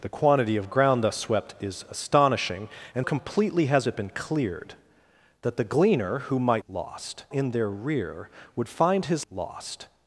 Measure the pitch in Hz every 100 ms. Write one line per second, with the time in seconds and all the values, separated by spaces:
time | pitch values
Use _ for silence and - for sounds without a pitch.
0 | - - 151 143 110 107 98 131 139 123
1 | 110 - - 107 - - 101 92 - -
2 | - 147 139 120 - 92 107 - - 123
3 | 131 147 - - 214 170 139 143 123 117
4 | 98 - - 156 110 82 - - _ _
5 | _ _ _ _ 123 - 107 139 202 156
6 | 92 131 135 131 123 113 - 92 - -
7 | - - - 139 135 117 104 101 127 147
8 | 85 78 95 - - - 117 - 170 190
9 | 147 160 - 95 82 - - - - _